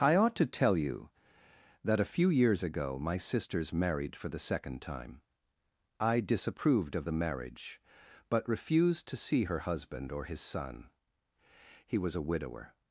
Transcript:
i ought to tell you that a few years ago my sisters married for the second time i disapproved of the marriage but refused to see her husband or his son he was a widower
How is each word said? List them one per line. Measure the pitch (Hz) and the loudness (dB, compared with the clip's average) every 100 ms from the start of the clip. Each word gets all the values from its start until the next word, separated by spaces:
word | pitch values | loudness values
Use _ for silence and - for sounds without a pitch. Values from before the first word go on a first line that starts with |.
i | 139 | 6
ought | 175 226 | 6 4
to | - | 2
tell | 156 - 123 | -2 4 4
you | 90 71 55 57 _ _ _ _ _ _ _ | 4 0 -4 -10 _ _ _ _ _ _ _
that | - 107 | 0 2
a | |
few | 101 - 180 | 2 2 4
years | 143 120 95 | 6 4 4
ago | 85 76 69 67 | 0 -2 -4 -2
my | 78 92 | -2 -2
sisters | - 120 - 90 80 | -2 -4 -2 -4 0
married | 82 90 73 73 | 0 0 0 -4
for | - 82 | -6 -8
the | 76 | -8
second | - 87 73 65 | -4 -4 -4 -10
time | - 67 60 67 _ _ _ _ _ _ _ _ | -8 -8 -10 -16 _ _ _ _ _ _ _ _
i | 110 117 | 0 2
disapproved | 104 110 - - 156 120 76 | 2 0 0 0 2 2 2
of | 85 | -4
the | 76 | -2
marriage | 80 85 67 62 60 - - _ - - - _ | 0 0 -2 -8 -12 -16 -18 _ -20 -20 -20 _
but | 113 - | -2 0
refused | 113 - 160 175 170 - | -4 2 4 4 2 -6
to | 127 | -8
see | - 139 | 0 0
her | 87 82 | 2 -2
husband | - 85 - 65 67 | -2 -4 -4 -10 -6
or | 71 | -6
his | 69 76 | -6 -8
son | - - 67 58 58 _ _ _ _ _ _ _ - - _ | -6 -6 -8 -12 -18 _ _ _ _ _ _ _ -20 -20 _
he | 107 | -2
was | 90 82 | 0 -2
a | |
widower | 76 82 67 57 53 _ _ | -2 -2 -4 -10 -14 _ _